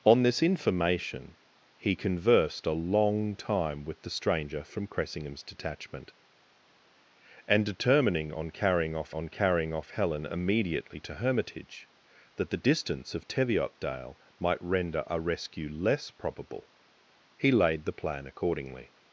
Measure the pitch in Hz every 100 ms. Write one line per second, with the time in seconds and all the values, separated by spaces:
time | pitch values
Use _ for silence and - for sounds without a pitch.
0 | 107 123 123 - 170 190 - 90 85 90
1 | - 65 69 - _ _ _ _ 101 92
2 | 101 90 98 113 78 - 82 80 85 104
3 | 107 104 107 101 - 101 80 73 73 -
4 | - - 104 85 73 76 76 - 101 -
5 | 78 82 73 71 - - 80 73 - 71
6 | 78 _ _ _ _ _ _ _ _ _
7 | _ _ - - - 107 104 95 123 147
8 | 120 82 78 78 80 - 101 90 80 78
9 | 76 78 82 - 98 85 80 80 - -
10 | 92 76 76 87 90 110 95 78 - 78
11 | - 76 123 123 - - - - - _
12 | _ - - - 90 90 120 160 - 71
13 | - 82 - - 127 95 69 _ 78 65
14 | 64 - - _ 87 87 87 92 87 78
15 | - 82 82 82 - - 76 76 98 139
16 | - - 82 - - 55 - _ _ _
17 | _ _ _ _ 139 123 85 80 80 -
18 | 82 71 69 - 87 78 67 64 58 _
19 | _